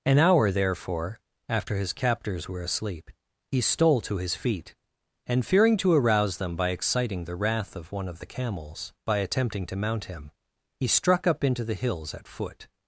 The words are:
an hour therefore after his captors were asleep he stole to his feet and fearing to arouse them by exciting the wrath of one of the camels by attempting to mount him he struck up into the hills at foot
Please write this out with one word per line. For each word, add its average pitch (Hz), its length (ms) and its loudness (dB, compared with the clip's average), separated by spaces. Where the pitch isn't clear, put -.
an 139 120 6
hour 151 340 6
therefore 92 680 -2
after 107 300 -2
his 98 160 -4
captors 107 560 -2
were 90 120 -6
asleep 87 500 -6
he 131 80 0
stole 151 400 4
to - 160 -4
his 90 180 -4
feet - 420 -2
and 123 180 0
fearing 214 360 4
to 185 140 4
arouse 110 440 4
them 87 180 -4
by 90 140 0
exciting 95 560 -2
the 87 100 -6
wrath 107 400 -2
of 85 160 -10
one 95 160 -4
of 85 120 -8
the - 80 -10
camels 90 680 -6
by 107 120 0
attempting 101 480 -2
to - 80 -8
mount 107 300 -2
him 82 260 -12
he 131 80 -2
struck - 400 2
up 165 160 2
into 127 220 0
the 107 100 -2
hills 92 380 -4
at - 140 -14
foot - 420 -10